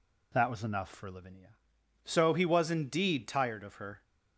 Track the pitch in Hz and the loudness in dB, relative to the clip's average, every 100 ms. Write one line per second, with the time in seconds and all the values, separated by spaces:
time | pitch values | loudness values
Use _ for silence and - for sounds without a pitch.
0 | _ _ _ 127 123 110 110 101 92 - | _ _ _ 0 2 0 -4 -4 -6 -12
1 | 101 92 90 92 92 _ _ _ _ _ | -14 -14 -16 -20 -20 _ _ _ _ _
2 | - 170 160 160 175 170 160 165 139 151 | 0 4 4 4 4 4 2 -2 -2 0
3 | 196 143 107 139 123 110 101 - 101 101 | 0 0 -2 -2 -2 -4 -12 -12 -12 -12
4 | _ _ _ | _ _ _